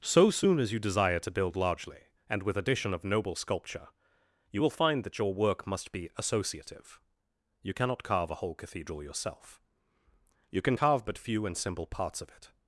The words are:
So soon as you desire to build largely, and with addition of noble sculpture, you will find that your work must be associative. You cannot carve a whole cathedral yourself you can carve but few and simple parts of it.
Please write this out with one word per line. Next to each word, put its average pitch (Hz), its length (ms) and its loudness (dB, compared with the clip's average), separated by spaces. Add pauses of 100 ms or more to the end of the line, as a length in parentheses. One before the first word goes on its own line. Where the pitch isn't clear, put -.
So - 280 8
soon 190 260 4
as 117 160 0
you 117 60 -2
desire 98 400 2
to - 120 -6
build 90 240 0
largely, 92 440 -2 (280)
and 104 140 -2
with 98 160 0
addition 104 340 0
of 87 120 -4
noble 98 320 0
sculpture, - 540 -6 (600)
you 101 80 -2
will 147 120 4
find 151 320 2
that - 160 -10
your 104 120 2
work 101 360 0
must 95 240 -6
be 87 260 -8
associative. - 840 -4 (640)
You 95 140 -6
cannot 127 260 0
carve 87 300 0
a 76 40 -2
whole 85 200 -6
cathedral 80 480 -10
yourself - 560 -10 (920)
you 95 80 2
can 131 140 2
carve 139 320 4
but - 140 -6
few 107 260 -2
and 87 100 -4
simple 87 300 -4
parts - 380 -6
of - 60 -16
it. - 200 -20 (200)